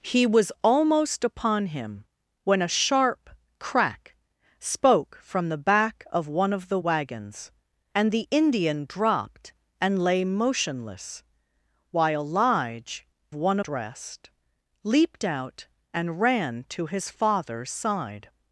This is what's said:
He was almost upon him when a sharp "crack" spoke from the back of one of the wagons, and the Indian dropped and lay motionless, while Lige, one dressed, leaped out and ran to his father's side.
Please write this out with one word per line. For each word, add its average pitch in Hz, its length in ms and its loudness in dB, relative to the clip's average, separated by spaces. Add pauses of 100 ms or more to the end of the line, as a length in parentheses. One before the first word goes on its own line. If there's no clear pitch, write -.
He 247 240 2
was 220 260 4 (120)
almost 302 600 4
upon 214 440 0
him 110 380 -8 (380)
when 190 200 4
a 175 140 -2
sharp 269 520 0 (300)
"crack" - 560 -2 (440)
spoke - 640 2
from 175 280 -2
the 156 100 -4
back 208 520 0
of 165 160 0
one 185 260 0
of 185 160 -6
the 196 100 0
wagons, 139 760 -4 (420)
and 214 160 2
the 220 200 0
Indian 196 560 2
dropped 185 680 -4 (260)
and 190 240 0
lay 185 220 2
motionless, 185 1000 -4 (680)
while 156 340 0
Lige, 151 800 -2 (300)
one 185 280 0
dressed, 120 680 -8 (540)
leaped 285 400 2
out 139 440 -6 (260)
and 170 260 -4
ran 180 480 0
to 165 200 -6
his 190 220 -6
father's 160 600 -2
side. 139 580 -6 (220)